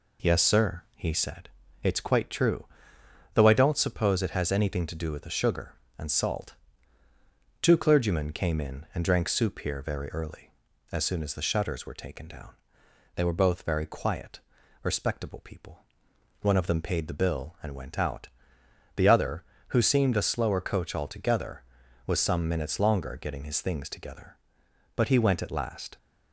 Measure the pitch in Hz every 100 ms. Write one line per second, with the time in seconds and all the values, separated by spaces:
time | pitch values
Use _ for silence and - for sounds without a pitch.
0 | _ _ 85 85 - 107 104 82 _ _
1 | 85 80 - 78 - - - - 98 -
2 | - 127 - - 127 85 - - - -
3 | - - - - 110 110 139 147 - -
4 | 107 92 92 95 90 101 101 92 82 82
5 | 82 73 - - 98 - - - _ -
6 | 80 - 107 67 - - _ _ _ _
7 | _ _ _ _ _ _ - 165 - 151
8 | 110 82 73 - 87 78 69 67 - 90
9 | 87 90 85 - 110 - 78 69 67 73
10 | 71 80 80 - - _ _ _ _ 82
11 | - 87 76 - - 107 98 65 - 62
12 | 69 - 82 67 - - _ _ _ _
13 | _ - 87 85 95 85 - 78 78 -
14 | 113 90 - - _ _ _ _ 90 -
15 | 117 - 71 - - - - - _ _
16 | _ _ _ _ 101 95 87 82 - 87
17 | 78 76 92 71 73 - 76 67 67 -
18 | 87 55 - _ _ _ _ _ _ -
19 | 95 113 69 82 _ _ - 123 - 143
20 | 135 113 - - 113 95 - 98 85 82
21 | 73 - 120 113 57 - - - - -
22 | - 90 - 87 82 82 76 - 104 104
23 | 73 60 76 71 73 - 95 80 69 -
24 | 71 65 - - _ _ _ _ _ -
25 | 110 127 110 90 85 78 64 - - -
26 | _ _ _